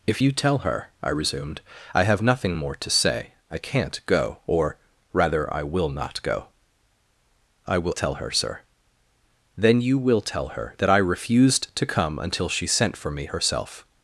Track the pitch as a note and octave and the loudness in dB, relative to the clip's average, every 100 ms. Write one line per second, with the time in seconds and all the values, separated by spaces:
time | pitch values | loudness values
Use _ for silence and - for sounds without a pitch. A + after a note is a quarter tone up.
0 | - A2 C3+ C#3 C#3+ C#3+ - A1+ - _ | -2 2 2 2 0 0 -2 -4 -8 _
1 | C#2+ D2 D#2 C#2 C#2+ D#2 - - - - | -4 -2 -2 -4 -8 -10 -16 -20 -2 2
2 | G#2 G2+ A2+ B2+ F#2+ E2 C#2+ - - - | 4 4 4 2 0 -2 -4 -6 -2 2
3 | - A#2 - _ _ - - C3+ D2+ - | 2 0 -8 _ _ -10 -4 -2 -2 -8
4 | - F2 A1+ - - E2+ D2+ - _ _ | 0 2 2 -6 -2 0 0 -4 _ _
5 | _ F2 E2 D2+ D2 D2 D2 F2+ D#2+ C#2 | _ 2 2 2 -2 -4 -2 -2 -2 -4
6 | - - - - - _ _ _ _ _ | -6 -6 -4 -4 -6 _ _ _ _ _
7 | _ _ _ _ _ _ - F#2 E2+ - | _ _ _ _ _ _ -4 -2 -2 -2
8 | C#2+ C#2+ - - A1+ - _ _ _ _ | -4 -4 -4 -4 -4 -10 _ _ _ _
9 | _ _ _ _ _ - A2 A#2+ B2 C3+ | _ _ _ _ _ 2 4 4 4 2
10 | B2+ A2 - F2 C#2+ - A1+ - F#2+ G2 | 4 2 2 -6 -6 -8 -10 -2 4 6
11 | F#2 F2 - A#2+ C3 - - - - - | 4 0 2 6 6 4 -4 -4 -2 0
12 | D#2+ D2+ F#2 - F2 - E2+ - G#2+ - | -2 -4 -4 -4 -4 -4 -2 0 0 -2
13 | D#2 C#2+ C#2+ - - A#1+ G1+ - _ _ | -8 -6 -6 -4 -2 -4 -6 -16 _ _